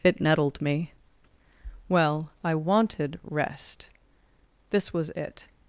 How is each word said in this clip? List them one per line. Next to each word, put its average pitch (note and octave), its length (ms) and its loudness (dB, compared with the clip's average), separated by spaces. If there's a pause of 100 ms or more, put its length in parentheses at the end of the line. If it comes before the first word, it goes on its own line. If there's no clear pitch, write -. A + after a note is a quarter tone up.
It F3+ 160 4
nettled D3+ 400 2
me. D3 300 -2 (960)
Well, D#3 440 2 (120)
I E3 120 0
wanted D#3+ 680 0
rest. - 680 -6 (800)
This G3+ 200 0
was E3 200 -4
it. - 400 -10 (200)